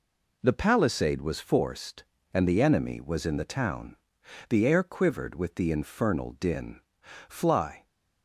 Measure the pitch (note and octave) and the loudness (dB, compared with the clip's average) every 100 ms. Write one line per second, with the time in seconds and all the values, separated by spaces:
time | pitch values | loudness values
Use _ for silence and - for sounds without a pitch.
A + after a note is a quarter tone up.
0 | _ _ _ _ B2 - G3+ A#3+ C#3+ - | _ _ _ _ 0 2 4 4 4 2
1 | D#2+ C#2 D2 D2 - C#3 C2+ B1 - - | 0 0 -4 -6 0 0 0 -6 -14 -18
2 | - _ _ F#2+ F#2 F2+ D3+ G#2+ B1 A#1 | -20 _ _ 0 2 4 4 4 0 -8
3 | C2+ E2 E2+ D2 D2+ C3+ A#2 B1+ A#1 - | -6 -4 -2 -2 -4 -4 -4 -4 -10 -18
4 | _ _ - - - A2 A#2 E3+ F#3 - | _ _ -20 -20 -2 2 4 2 0 0
5 | F#3 D2 B1 C2+ F2 - E2 D#2 D2 - | 0 0 -10 -6 -6 -2 0 0 -4 -2
6 | A2+ D#2+ B1 C2 F2+ C2+ A#1 A1+ _ _ | 0 0 -4 -4 -2 -2 -8 -14 _ _
7 | - - - - E3+ C3+ D2+ - _ _ | -20 -20 -18 -2 0 2 -2 -10 _ _
8 | _ _ | _ _